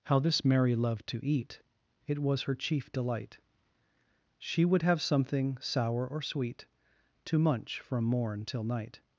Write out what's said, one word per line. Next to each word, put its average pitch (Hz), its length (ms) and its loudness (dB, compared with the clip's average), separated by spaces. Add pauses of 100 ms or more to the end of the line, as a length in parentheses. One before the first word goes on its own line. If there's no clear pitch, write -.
how 139 140 4
this 156 240 0
Mary 131 320 4
loved 117 320 -2
to 117 180 -8
eat, 139 360 -2 (460)
It 147 120 -2
was 139 240 0
her 135 120 -2
chief - 360 -4
delight; 120 460 -4 (1000)
She - 260 0
would 180 160 2
have 170 200 2
something, 135 580 0
sour 120 480 -2
or 143 140 -6
sweet, 123 440 -6 (600)
To 160 120 2
munch 156 420 2
from 120 240 -2
morn 113 420 0
till 113 180 -4
night. 117 380 -4 (160)